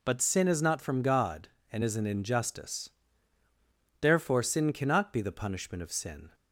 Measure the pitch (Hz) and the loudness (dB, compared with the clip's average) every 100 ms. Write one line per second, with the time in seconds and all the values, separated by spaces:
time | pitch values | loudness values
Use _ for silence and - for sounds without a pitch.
0 | - 127 - 190 185 160 160 151 - 131 | -2 0 2 4 4 4 2 0 -2 0
1 | 131 131 101 78 - _ _ 110 113 110 | 2 2 2 -4 -14 _ _ -2 -2 0
2 | 107 101 101 120 113 - - - - _ | -2 -2 0 0 0 -8 -10 -10 -10 _
3 | _ _ _ _ _ _ _ _ _ _ | _ _ _ _ _ _ _ _ _ _
4 | 147 165 - 127 113 160 151 139 139 170 | 4 4 4 0 2 0 0 0 2 2
5 | 202 120 98 80 104 92 - 90 82 - | 2 -4 -4 -4 -6 -6 -8 -8 -6 -8
6 | 82 73 78 _ _ | -8 -14 -18 _ _